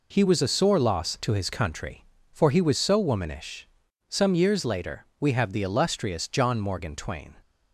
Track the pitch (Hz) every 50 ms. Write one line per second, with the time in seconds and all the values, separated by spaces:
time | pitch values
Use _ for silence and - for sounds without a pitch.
0 | _ _ - 196 202 185 180 143 143 117 - - 185 202 208 170 123 113 98 82
1 | 82 - - - - - 107 101 90 - - - 113 87 78 - - - - -
2 | _ - _ _ _ _ - - 165 147 127 185 180 156 123 - - - 196 220
3 | 208 151 117 98 90 78 71 69 - - - - - _ _ _ _ _ _ _
4 | _ _ - - 196 196 185 165 180 196 214 185 - 123 104 90 85 85 69 -
5 | - _ _ _ 143 147 120 127 120 95 95 107 98 92 98 123 165 165 - -
6 | - 104 85 82 - - - 139 127 123 123 110 101 98 95 85 85 80 76 -
7 | - - 92 76 - - - - _ _ _ _ _ _